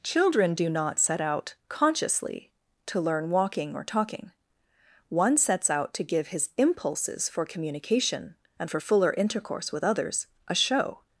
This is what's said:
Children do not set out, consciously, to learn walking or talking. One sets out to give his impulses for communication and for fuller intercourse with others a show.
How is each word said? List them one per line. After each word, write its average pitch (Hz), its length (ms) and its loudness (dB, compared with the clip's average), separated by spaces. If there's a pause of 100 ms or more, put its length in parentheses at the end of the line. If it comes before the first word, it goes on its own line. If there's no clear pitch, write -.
Children 269 520 2
do 165 140 0
not 156 280 -2
set 165 240 2
out, 151 340 -4 (140)
consciously, - 800 0 (360)
to - 120 -2
learn 160 300 0
walking 170 460 0
or 135 80 -8
talking. - 480 -4 (800)
One 196 280 4
sets - 320 2
out 147 240 0
to - 100 -6
give 156 240 0
his - 300 -4
impulses - 720 0
for 165 160 -4
communication 156 880 -2 (240)
and 170 120 -6
for 156 100 -2
fuller 185 380 4
intercourse - 580 -2
with 151 120 -4
others - 420 -2 (220)
a 180 60 -2
show. - 460 0 (200)